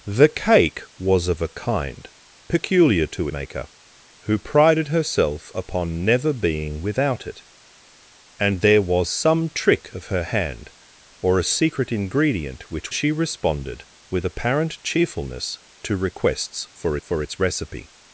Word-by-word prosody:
The 125 +10 +6
cake 220 +7 +4
was 95 -1 +2
of 90 - -1
a - - -2
kind 70 -3 -5 0.4
peculiar 165 - +4
to - - -5
maker, 70 -2 -8 0.5
who 110 0 0
prided 155 +4 +4
herself 150 - 0
upon 85 -1 -4
never 125 +7 +3
being 75 - -3
without 125 +6 -1
it; - - -11 1.0
and 100 -3 +1
there 105 0 +7
was 90 -2 0
some 160 - +2
trick - - +1
of - - -11
her - - -1
hand - - -4 0.5
or 95 0 +3
a 90 - +1
secret 155 -6 +1
ingredient 100 - -1
which - - -7
she 150 +1 0
responded 150 - -3 0.3
with 90 0 -2
apparent 140 - -1
cheerfulness 70 - -2 0.2
to 105 - -2
requests 95 -1 -2
for 75 - -3
for 75 - -4
its 75 - -7
recipe. - - -3
100 Hz, 135 wpm, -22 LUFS, -, 1.0 s, there